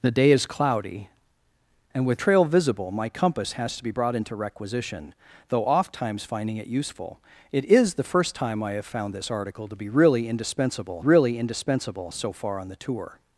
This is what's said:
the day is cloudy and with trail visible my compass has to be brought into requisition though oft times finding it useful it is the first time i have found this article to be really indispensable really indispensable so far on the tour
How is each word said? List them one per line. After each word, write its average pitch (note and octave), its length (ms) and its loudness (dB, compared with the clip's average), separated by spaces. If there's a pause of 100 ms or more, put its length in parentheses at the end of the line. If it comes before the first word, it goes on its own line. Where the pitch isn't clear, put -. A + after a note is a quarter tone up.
the B2+ 80 4
day C3 200 6
is C3+ 160 4
cloudy G#2 640 -4 (840)
and C3 140 0
with B2 120 0
trail F#3+ 300 4
visible C3+ 460 0
my A2 180 -4
compass D#3+ 440 0
has A#2 240 -6
to - 60 -16
be A#2 80 -4
brought A#2+ 260 -2
into A2 180 -4
requisition G#2 800 -8 (360)
though A2+ 160 0
oft E3 280 0
times G#2+ 300 -4
finding G#2+ 320 -4
it A2 120 -10
useful A#2 520 -6 (320)
it C#3 140 0
is A3+ 300 6
the C#3+ 80 -2
first - 300 0
time A2 300 -4
i G2+ 80 -4
have G#2 140 -6
found G2+ 280 -6
this G2 160 -10
article G#2 380 -6
to G#2+ 80 -12
be G#2 140 -10
really B2 400 6
indispensable A2 760 -4
really B2+ 400 6
indispensable A2+ 720 -4
so G2 220 -6
far G2+ 260 -6
on F#2 80 -10
the F#2+ 80 -12
tour - 420 -8 (200)